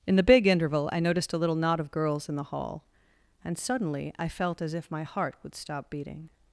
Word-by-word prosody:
In 190 - +4
the 190 - +7
big 250 -1 +9
interval 155 -5 +3
I - - -1
noticed 175 0 +1
a 170 - -1
little 165 -1 +1
knot 165 +1 +2
of 150 -3 -6
girls 150 -2 -1
in 150 - -4
the 140 0 -5
hall, 70 - -8 0.6
and 170 - -4
suddenly 165 - -3
I 165 - -3
felt 175 -1 -3
as 160 -1 -4
if 170 -1 -7
my 155 -1 -6
heart 175 +4 -4
would - - -15
stop 145 -2 -8
beating. 150 +2 -10
160 Hz, 230 wpm, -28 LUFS, 150-170 Hz, 0.6 s, big